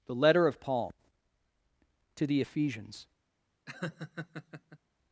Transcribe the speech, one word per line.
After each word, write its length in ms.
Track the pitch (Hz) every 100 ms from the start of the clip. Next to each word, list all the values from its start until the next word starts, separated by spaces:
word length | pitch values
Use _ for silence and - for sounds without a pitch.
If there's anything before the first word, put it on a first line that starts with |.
| -
THE 80 |
LETTER 320 | 123 151 175 165
OF 120 | -
PAUL 340 | - 127 92 - _ _ _ _ _ _ _ _ _ _ _
TO 100 | -
THE 160 | 147 143
EPHESIANS. 680 | 123 156 147 110 101 - - _ _ _ _ _ - - 175 - 160 - 160 160 - 156 _ 151 _ _ _